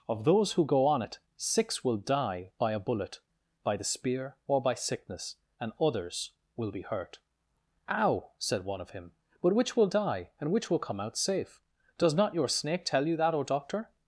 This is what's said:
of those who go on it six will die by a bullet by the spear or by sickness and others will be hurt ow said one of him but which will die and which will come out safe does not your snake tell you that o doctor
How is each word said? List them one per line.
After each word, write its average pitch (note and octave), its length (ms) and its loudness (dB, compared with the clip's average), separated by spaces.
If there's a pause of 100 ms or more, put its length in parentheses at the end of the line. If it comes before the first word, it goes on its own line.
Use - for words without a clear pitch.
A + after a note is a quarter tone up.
of A2 160 -2
those F#3+ 300 6
who E3 120 4
go C3+ 220 4
on D3 140 2
it G#2 200 -6 (180)
six - 480 -2
will A#2+ 120 2
die G2+ 600 -2
by A2+ 140 2
a G#2+ 60 -2
bullet G2+ 420 -4 (420)
by G#2 140 0
the G2+ 80 -8
spear C3 520 -4 (100)
or C#3 140 2
by B2 140 0
sickness - 640 -8 (220)
and A2+ 220 -6
others A2 520 -2 (240)
will A2 140 -4
be F#2+ 120 -8
hurt F#2+ 360 -6 (720)
ow G3+ 500 0
said F#2+ 260 -2
one G2 160 -4
of F2 100 -12
him F2 220 -14 (280)
but F3+ 120 4
which A#3+ 220 2
will A3+ 120 6
die E3 520 -2
and D3+ 120 -2
which - 180 0
will E3+ 100 2
come G2+ 220 -4
out G#2+ 160 -6
safe - 440 -2 (360)
does E3 180 4
not G3 200 2
your C#3+ 140 2
snake E3 360 -2
tell C#3+ 220 2
you E3 100 0
that D#3+ 180 2
o C#3+ 80 0
doctor D3 480 -4 (160)